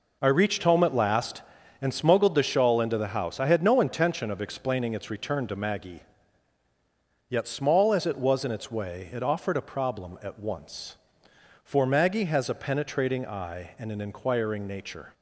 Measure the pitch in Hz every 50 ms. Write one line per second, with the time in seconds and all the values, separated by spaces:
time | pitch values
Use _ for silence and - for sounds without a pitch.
0 | _ _ _ _ 139 135 135 160 202 214 - - - 175 170 170 175 156 131 120
1 | 107 101 107 117 117 - - - - - - - - - _ _ 135 135 - -
2 | - 156 180 202 202 196 160 147 131 - - 139 127 123 117 117 113 113 113 107
3 | 107 98 104 110 90 85 - - 131 143 170 165 165 202 254 262 190 135 - -
4 | 165 175 165 - - 107 101 90 104 - - - - 131 127 127 120 117 110 101
5 | - - 107 101 - - 147 143 123 104 101 95 104 107 104 95 - 92 87 80
6 | - _ _ _ _ _ _ _ _ _ _ _ _ _ _ _ _ _ _ _
7 | _ _ _ _ _ _ 123 117 - - - - 139 143 160 185 202 220 214 180
8 | - 175 - - 127 131 135 131 - 127 113 104 - - 113 110 101 90 87 90
9 | 92 82 104 120 123 135 151 175 - - 175 139 - - - 139 131 127 117 104
10 | 90 85 92 - - 98 - - 101 107 95 76 73 - - - - - - _
11 | _ _ _ _ _ - _ _ _ - - _ _ - - 143 131 131 135 147
12 | 170 185 190 226 208 160 160 139 123 - 123 - - - 135 143 147 - - 143
13 | 131 127 131 127 127 - 104 98 90 85 85 90 90 - - - 113 110 107 104
14 | 104 101 98 - - 131 123 120 110 107 107 104 101 98 98 98 90 - - 82
15 | - - _ _